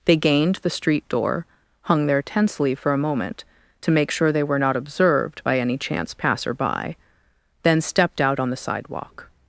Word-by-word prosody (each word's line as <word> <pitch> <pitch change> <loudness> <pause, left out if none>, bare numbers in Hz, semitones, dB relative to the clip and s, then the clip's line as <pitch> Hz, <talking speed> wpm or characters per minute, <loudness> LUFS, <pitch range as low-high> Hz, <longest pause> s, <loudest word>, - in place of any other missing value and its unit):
They 170 - +7
gained 155 +3 +3
the 175 - -3
street 155 -2 -1
door, 170 - -1 0.4
hung 150 -4 +2
there 140 -1 +3
tensely 150 -7 0
for 145 +1 -1
a - - 0
moment 150 +1 -3 0.4
to - - 0
make 150 -2 +3
sure 160 -2 +2
they 150 -1 +1
were 140 -1 0
not 135 -1 +2
observed 145 +4 +1
by - - +2
any 125 0 -1
chance 140 - -4
passer - - -1
by, - - -3 0.7
then 160 -1 +5
stepped 175 +1 +1
out 135 0 +2
on 130 -1 -1
the 125 - -4
sidewalk. - - -8
150 Hz, 185 wpm, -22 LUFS, 140-165 Hz, 0.7 s, They